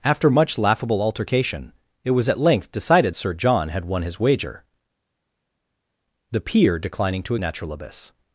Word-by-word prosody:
After 150 Hz, +2 st, +3 dB
much 155 Hz, +4 st, +3 dB
laughable 110 Hz, +1 st, +1 dB
altercation, 110 Hz, -, -2 dB, 0.3 s
it 130 Hz, -, -2 dB
was 125 Hz, -2 st, +2 dB
at -, -, +1 dB
length -, -, +2 dB
decided -, -, +4 dB
Sir 95 Hz, -, -2 dB
John 90 Hz, -3 st, +1 dB
had 90 Hz, +2 st, -6 dB
won 90 Hz, 0 st, -4 dB
his 85 Hz, +2 st, -8 dB
wager, 130 Hz, +4 st, -1 dB, 1.7 s
the -, -, -1 dB
Peer 85 Hz, -, +3 dB
declining 95 Hz, +2 st, -4 dB
to 120 Hz, +5 st, -4 dB
naturalibus." 80 Hz, -4 st, -6 dB
105 Hz, 145 wpm, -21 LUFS, 85-125 Hz, 1.7 s, decided